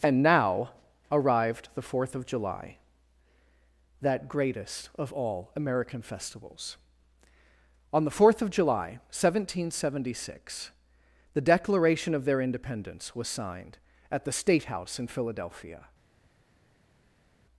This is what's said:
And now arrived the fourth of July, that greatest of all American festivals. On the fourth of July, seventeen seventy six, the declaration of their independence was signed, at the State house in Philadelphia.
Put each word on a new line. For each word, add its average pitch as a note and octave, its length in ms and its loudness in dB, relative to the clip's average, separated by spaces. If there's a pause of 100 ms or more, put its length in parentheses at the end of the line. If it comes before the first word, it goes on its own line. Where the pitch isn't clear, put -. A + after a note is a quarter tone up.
And C3+ 200 6
now B2 480 4 (400)
arrived A#2+ 640 2
the C3 80 -6
fourth B2+ 320 -4
of B2+ 100 -6
July, F#2+ 520 -6 (1200)
that C3+ 260 0
greatest B2+ 720 -4
of C#3+ 160 -6
all G#2+ 420 -4
American B2+ 460 -2
festivals. - 760 -14 (1160)
On D#3 100 4
the D3+ 80 -2
fourth A3 300 8
of A3 80 -2
July, A#2 480 0 (140)
seventeen F3+ 580 0
seventy C3+ 640 -6
six, - 380 -16 (640)
the D3+ 60 2
declaration E3+ 760 4
of C3+ 100 -2
their C3+ 160 2
independence A#2+ 760 -6
was A#2 120 -6
signed, F2+ 500 -8 (340)
at - 140 -4
the C#3 60 -4
State E3 360 2
house F2+ 340 -8
in A#2+ 100 -6
Philadelphia. G#2 800 -8 (1700)